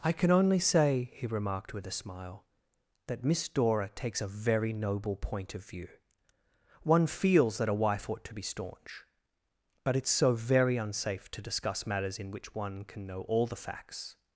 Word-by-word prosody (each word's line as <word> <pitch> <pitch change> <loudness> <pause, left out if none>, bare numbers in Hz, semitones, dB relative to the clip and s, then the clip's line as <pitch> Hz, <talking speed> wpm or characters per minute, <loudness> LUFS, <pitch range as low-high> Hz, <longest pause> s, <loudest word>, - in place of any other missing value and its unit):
'I 160 +1 +2
can 175 +2 +3
only 190 +1 +6
say,' 145 -8 +4
he 125 - -6
remarked 100 -4 -4
with 100 - -8
a 95 - -9
smile, 95 -1 -7 0.6
'that 125 0 -7
Miss 160 +5 +2
Dora 110 -7 +1
takes 115 +1 -4
a 105 - -4
very 110 +2 0
noble 100 -1 -3
point 95 0 -7
of - - -9
view. 90 -3 -12 0.9
One 165 +1 +5
feels 160 - +4
that 110 - +1
a - - +2
wife 105 -1 0
ought - - -5
to - - -13
be - - -9
staunch. - - -8 0.8
But 130 -1 +1
it's 135 -1 +1
so 125 - +6
very 125 +2 +3
unsafe 105 -3 -4
to - - -9
discuss - - -3
matters 95 -1 -3
in 100 -2 -9
which 105 - -12
one 100 -2 -6
can 100 0 -13
know 95 0 -8
all 115 +1 +2
the 120 0 -8
facts. - - -10
110 Hz, 185 wpm, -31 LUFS, 100-130 Hz, 0.9 s, only